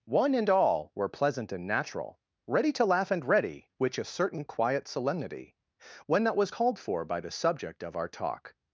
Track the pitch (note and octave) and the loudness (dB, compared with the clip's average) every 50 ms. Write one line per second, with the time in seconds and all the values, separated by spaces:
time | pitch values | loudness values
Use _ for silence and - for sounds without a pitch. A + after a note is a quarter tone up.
0 | _ - A#2+ F3 B3 C#4+ C4 B3 G#3+ G3 F#3+ F#3+ E3+ A#2 F2 D#2 D2+ - _ - | _ 2 2 2 4 4 2 2 4 4 4 6 6 4 4 0 -2 -6 _ -2
1 | G2+ F#2+ - - C#3 D3 C#3 C3+ A2 - G2+ F2+ F2 F#2+ G#2+ B2 D3+ - - F#2 | -2 -2 0 0 0 0 0 -2 -6 -6 -6 -6 -2 -2 -2 -2 -2 -4 -6 -6
2 | B1+ G#1 - _ _ _ _ _ _ - B2 F3+ C#4 D#4 - - A#3+ G3 F3+ F3+ | -8 -8 -12 _ _ _ _ _ _ 0 0 2 2 2 2 2 2 4 4 2
3 | G3 - G3 F3 C3+ B2 F#3+ G#3+ B2+ F2+ D2+ C#2+ _ _ _ _ C3 B2+ - - | 2 0 -2 -2 2 4 4 4 4 0 -6 -10 _ _ _ _ 0 0 0 -4
4 | A2 - - - F3 F3+ D#3+ D3 D3 - - - A2+ B2 C3+ C#3 - - - C#3 | -6 -6 -2 -2 -2 0 0 -6 -8 -6 -2 0 0 2 0 -2 -4 -4 -6 -2
5 | B2 C3+ E3 F3 A#2+ D#2+ D2+ C2 C2 - _ _ _ _ _ _ - - - - | -2 -2 -2 -2 -4 -6 -8 -10 -12 -14 _ _ _ _ _ _ -20 -20 -20 -18
6 | - - D3+ G3 A3+ A3+ E3 F#3+ G3+ F#3+ - - A#3 B3 G#3+ - - - F#2+ E2+ | -2 2 2 4 4 2 2 2 0 0 0 0 0 0 0 0 -4 -4 -2 -2
7 | E2 D#2+ F2 F2 E2+ E2+ - - - E3 F3 - - E2 D#2+ _ F2+ E2+ - E2+ | -2 -2 -4 -4 -4 -6 -6 0 0 0 0 0 -6 -10 -8 _ -10 -6 -4 -4
8 | E2 E2+ - - G2+ D#2 G#1+ G1+ _ - _ _ _ _ | -4 -4 -4 -4 -4 -4 -4 -6 _ -20 _ _ _ _